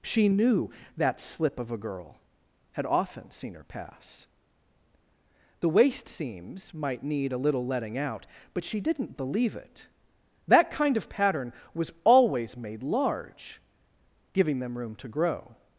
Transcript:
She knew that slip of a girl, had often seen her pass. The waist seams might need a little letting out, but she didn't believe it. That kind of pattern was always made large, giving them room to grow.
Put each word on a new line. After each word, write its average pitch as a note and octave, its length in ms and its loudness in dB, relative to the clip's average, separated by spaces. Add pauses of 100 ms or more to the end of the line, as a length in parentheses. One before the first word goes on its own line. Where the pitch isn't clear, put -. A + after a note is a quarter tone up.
She G#3+ 280 2
knew G3 420 4 (260)
that C#3+ 240 0
slip - 400 -2
of A#2 120 -6
a A2+ 60 -4
girl, F#2 420 -10 (520)
had C#3 140 -6
often C#3+ 460 -2
seen G#2+ 220 -10
her D#2 100 -16
pass. - 640 -14 (1300)
The E3+ 100 2
waist A#3 380 4
seams A#2 680 -10
might C#3+ 300 -4
need C#3 280 0
a B2+ 60 -2
little C3 280 0
letting A#2+ 320 -4
out, C3 280 -6 (280)
but - 100 -4
she G#3+ 160 -4
didn't G3+ 380 -4
believe C#3+ 380 -2
it. - 320 -16 (600)
That B3+ 220 8
kind D4 260 2
of G3 140 -4
pattern D#3+ 420 0 (220)
was E3 180 -2 (120)
always G3 520 6
made A2 260 -8
large, D3+ 800 -4 (720)
giving D#3 260 2
them B2 180 -6
room A2 180 -6
to - 120 -14
grow. C3+ 480 -2 (220)